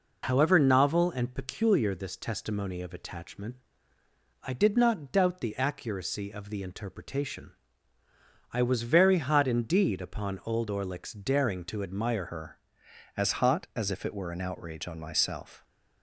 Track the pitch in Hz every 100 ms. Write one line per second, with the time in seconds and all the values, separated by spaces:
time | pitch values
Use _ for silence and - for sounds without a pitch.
0 | _ _ - 127 156 175 135 131 143 170
1 | 175 127 123 - - - 226 180 104 90
2 | 95 - - 107 - 104 98 90 90 90
3 | - 87 - - 104 127 _ _ _ _
4 | _ _ _ _ - 127 208 214 240 190
5 | 139 196 180 180 113 - 135 - 117 98
6 | 90 - 101 104 101 104 92 - 98 -
7 | - 139 143 - 73 _ _ _ _ _
8 | _ _ _ _ _ 120 123 123 117 160
9 | 190 185 131 147 135 120 113 185 170 90
10 | 90 107 101 95 - 113 110 101 92 90
11 | - 107 98 139 131 92 87 107 92 98
12 | 117 113 85 82 78 - _ _ - -
13 | - - 101 - 127 156 - - 101 95
14 | - 104 87 87 92 90 85 80 - 82
15 | 80 78 - 78 - - _ _ _ _